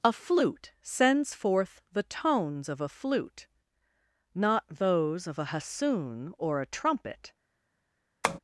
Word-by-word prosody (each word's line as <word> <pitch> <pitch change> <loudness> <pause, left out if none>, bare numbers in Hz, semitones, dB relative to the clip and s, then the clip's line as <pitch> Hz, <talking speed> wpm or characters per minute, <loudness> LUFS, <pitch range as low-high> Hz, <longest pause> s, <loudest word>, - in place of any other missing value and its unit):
A 230 - +8
flute 355 +10 +1
sends 270 +2 +4
forth 190 -2 0
the 205 +2 0
tones 180 - 0
of 145 -1 -6
a 145 - -2
flute, 270 - -3 0.9
not 210 +3 +2
those 170 0 +1
of 155 - -7
a 155 +1 -4
hassoon 160 - -3
or 150 -3 0
a 135 - -3
trumpet. 300 - -2
185 Hz, 120 wpm, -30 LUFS, 150-255 Hz, 0.9 s, A